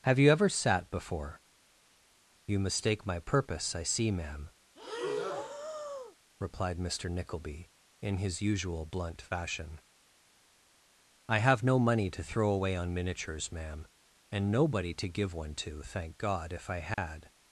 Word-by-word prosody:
Have 130 0 +6
you 140 +2 +11
ever 200 +6 +7
sat - - +3
before?' - - -6 1.1
'You 105 - +1
mistake 100 +3 +1
my 90 -3 -2
purpose, 85 - +1
I - - -4
see, 115 -1 +3
ma'am,' 75 -5 -5 1.9
replied 90 -2 -3
Mister 90 +1 -2
Nickleby, 85 -2 -7 0.3
in 100 -2 -1
his 95 -3 -2
usual 95 -6 -1
blunt 85 +1 -6
fashion. 80 -2 -5 1.5
'I 110 -1 +5
have 130 0 +6
no 130 0 +6
money 115 -5 +4
to - - -7
throw 105 -2 +2
away 95 -1 +2
on 90 0 -3
miniatures, 90 -4 -3
ma'am, 80 -1 -9 0.4
and 100 0 +1
nobody 115 - +3
to 100 - -3
give 95 +1 -2
one 80 -2 -8
to 75 0 -6
(thank 85 -2 -8
God) 95 -5 -2
if 85 - -9
I 90 - -3
had. 90 -3 -5
90 Hz, 140 wpm, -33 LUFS, 85-105 Hz, 1.9 s, you